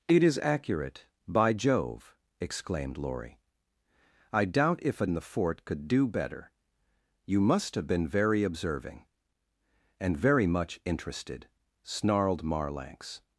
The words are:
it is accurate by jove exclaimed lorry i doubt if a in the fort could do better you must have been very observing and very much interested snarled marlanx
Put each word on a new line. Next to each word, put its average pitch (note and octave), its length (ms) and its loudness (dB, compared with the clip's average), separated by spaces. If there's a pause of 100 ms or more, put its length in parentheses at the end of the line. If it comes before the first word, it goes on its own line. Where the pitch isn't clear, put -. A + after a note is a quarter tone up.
it E3 160 6
is D#3 160 4
accurate G#2+ 640 -2 (220)
by A2 260 4
jove G2 600 -2 (240)
exclaimed C#2 580 -6
lorry B1+ 400 -6 (960)
i G#2 120 4
doubt C#3+ 360 2
if - 180 -2
a G#2 60 2
in F#2 100 0
the E2 60 -2
fort - 440 -2
could D2 220 -6
do B2+ 220 2
better C#2 420 -6 (760)
you G2 140 2
must C#3 360 2
have D#2 100 -4
been E2+ 220 0
very G#2 340 2
observing D#2 600 -6 (960)
and F2+ 180 0
very B2 300 4
much E2+ 380 -2
interested - 600 -8 (360)
snarled G2 600 0
marlanx D2 760 -6 (180)